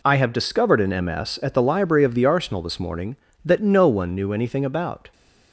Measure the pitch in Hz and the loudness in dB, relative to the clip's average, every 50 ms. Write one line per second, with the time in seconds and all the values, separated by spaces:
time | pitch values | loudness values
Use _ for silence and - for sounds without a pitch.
0 | _ 139 143 135 131 117 117 120 - - - - 240 214 160 113 98 95 95 92 | _ 2 2 4 2 0 0 -4 -4 -2 0 0 2 4 4 2 2 0 0 -2
1 | 87 87 82 82 113 - - - - 135 - 131 120 131 156 196 202 165 160 147 | -2 -2 -2 -4 -6 -8 -8 -6 -6 -2 0 2 2 2 2 0 0 2 2 2
2 | 143 127 120 123 123 135 160 180 - - 107 90 85 85 - - 90 85 82 85 | 2 2 2 2 2 2 2 0 -2 -4 -6 -6 -6 -8 -8 -8 -6 -6 -6 -6
3 | 90 107 135 _ _ _ _ _ - 156 175 - 214 202 196 196 185 156 110 98 | -8 -10 -12 _ _ _ _ _ 0 0 0 2 2 2 4 6 4 4 4 2
4 | 90 87 90 95 98 98 107 107 120 120 - 139 139 135 135 160 175 143 - - | -2 -2 -2 -4 -4 -2 -2 -4 -4 -4 -4 -4 -4 -4 -4 -4 -6 -6 -8 -12
5 | _ - _ _ _ _ _ _ _ _ | _ -20 _ _ _ _ _ _ _ _